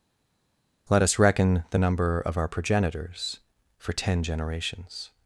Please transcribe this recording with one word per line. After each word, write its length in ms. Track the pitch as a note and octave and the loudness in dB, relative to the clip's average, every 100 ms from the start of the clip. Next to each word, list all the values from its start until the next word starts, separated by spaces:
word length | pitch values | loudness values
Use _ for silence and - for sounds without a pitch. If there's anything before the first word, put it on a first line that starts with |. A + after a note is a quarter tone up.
| _ _ _ _ _ _ _ _ _ | _ _ _ _ _ _ _ _ _
Let 140 | G2+ | 4
us 160 | F#2+ - | 4 6
reckon 460 | G2+ F#2+ F#2+ F2+ E2+ | 4 6 4 2 0
the 80 | G2 | 0
number 420 | F#2 F2+ F2 E2+ | 0 2 0 0
of 180 | - F2 | -2 -4
our 120 | D#2+ | -4
progenitors 880 | - E2 G#2 F2+ D#2 E2 F2 - - _ _ _ _ | -4 -2 0 0 -4 -12 -10 -12 -12 _ _ _ _
for 160 | - | -8
ten 320 | - - F2 | -4 0 0
generations. 880 | E2 D#2+ D#2+ D#2+ - - F2 - - _ | 0 -4 -4 -6 -8 -10 -16 -16 -18 _